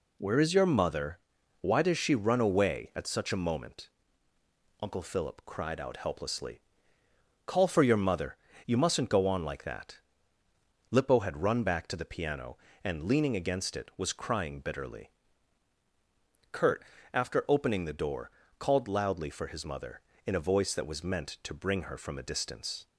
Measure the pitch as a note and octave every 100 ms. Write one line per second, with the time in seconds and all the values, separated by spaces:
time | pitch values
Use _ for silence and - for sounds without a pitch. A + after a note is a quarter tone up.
0 | _ _ G2 B2 D#3+ F#3+ F#3+ B2 F2 D2
1 | C#2+ F2 _ _ _ _ E2+ A#2 F3 E3
2 | - C3+ G#2 B2 G#2+ F#2 G2 B1+ A1 -
3 | - - - G#2 E2+ D#2 A#1 - - _
4 | _ _ _ _ _ _ _ _ G#2 F#2+
5 | - F#2+ D2 - - - D#2+ D#2+ C2 -
6 | - - C#2+ - C2 - _ _ _ _
7 | _ _ _ _ - F3+ F#3 - C3 A2
8 | F#2+ E2+ C#2+ - _ - - A#2+ E3 -
9 | C3 G2+ F#2+ F#2 D2+ C#2 - A1+ - -
10 | _ _ _ _ _ _ _ _ _ A#2
11 | C3+ B2 G2+ D2 G2 A#2+ F#2+ E2+ - E2+
12 | D#2+ - D#2 C#2+ B1 C2 - _ G2+ D#2+
13 | E2+ C#3+ D3 G#2+ F2+ F#2 - - - -
14 | F#2 - - A2+ D#2+ C#2+ D#2+ C#2+ C2 A1
15 | G#1 _ _ _ _ _ _ _ _ _
16 | _ _ _ _ _ - D#3 - - -
17 | - C3 B2 C#3+ - C#3+ C3+ G2+ D#2+ D2+
18 | D2+ C2 - _ _ _ - C#3 A#2 G2+
19 | G2+ F2 D2+ - - D#2+ D2+ C2+ A#1+ -
20 | _ _ - F#2 D#2 F#2+ F#2+ - C#2 D2+
21 | E2+ F#2 C#2+ - - D2 F#2+ G2 D#2+ C2+
22 | - C#2 C2 - - A#1+ - - -